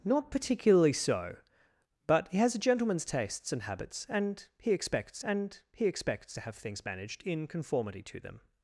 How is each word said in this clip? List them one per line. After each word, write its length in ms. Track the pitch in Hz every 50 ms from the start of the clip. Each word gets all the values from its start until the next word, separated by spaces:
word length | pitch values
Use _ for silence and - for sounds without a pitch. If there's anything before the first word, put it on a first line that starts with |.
| _
"Not 280 | 190 254 294 285 -
particularly 640 | - 269 - - 254 214 - 220 190 180 165 151 131
so; 440 | - - - 117 92 87 90 - - _ _ _ _ _ _ _ _ _ _ _ _ _
but 200 | - 151 160 175 -
he 80 | -
has 180 | 190 233 247 233
a 40 | 214
gentleman's 460 | - 254 247 240 233 220 190 165 -
tastes 460 | - - 135 107 98 - - - - 143
and 100 | 123 98
habits, 420 | 101 98 90 78 - - - - -
and 380 | 233 208 202 202 202 - - _ _ _
he 120 | - 240
expects 480 | 196 170 - - - 110 101 - - - -
and 380 | 226 202 202 202 196 - - _ _ _
he 120 | - 233
expects 480 | 190 170 - - - 110 - - -
to 80 | - 117
have 140 | - 117 107
things 300 | - - 110 101 - _
managed 380 | 104 95 92 98 107 - _
in 240 | - 190 165 156 156
conformity 560 | 147 - 165 151 - 156 131 110 104 95 98
to 180 | - - - 101
them." 200 | - 92 95 110 _ _ _ _